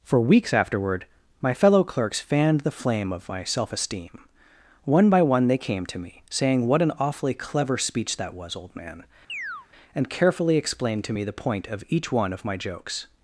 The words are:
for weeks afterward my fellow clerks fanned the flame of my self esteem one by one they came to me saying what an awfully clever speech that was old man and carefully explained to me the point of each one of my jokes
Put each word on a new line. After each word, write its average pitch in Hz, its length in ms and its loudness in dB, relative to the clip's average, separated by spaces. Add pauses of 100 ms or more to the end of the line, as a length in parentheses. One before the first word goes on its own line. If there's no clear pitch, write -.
for - 160 4
weeks 156 340 4
afterward 98 520 0 (360)
my 131 120 0
fellow 196 320 6
clerks - 360 -2
fanned 147 420 2
the 147 100 -2
flame 104 420 -2
of 87 160 -10
my 92 140 -8
self - 280 -4
esteem 92 380 -8 (760)
one 180 260 6
by 185 120 6
one 127 260 4
they 127 100 4
came 95 300 -4
to - 120 -10
me 87 300 -16
saying 131 380 0
what 151 140 4
an 156 180 2
awfully 139 340 -2
clever 135 440 -2
speech - 400 -4
that 90 160 -8
was 87 220 -12
old 90 200 -14
man 85 280 -14 (920)
and 135 140 -2
carefully 170 480 2
explained 110 480 -2
to - 80 -6
me 104 140 -2
the 101 80 -6
point 104 360 -4
of 107 200 -8
each 160 240 -2
one 101 200 0
of - 120 -10
my 98 120 -4
jokes - 500 -10 (160)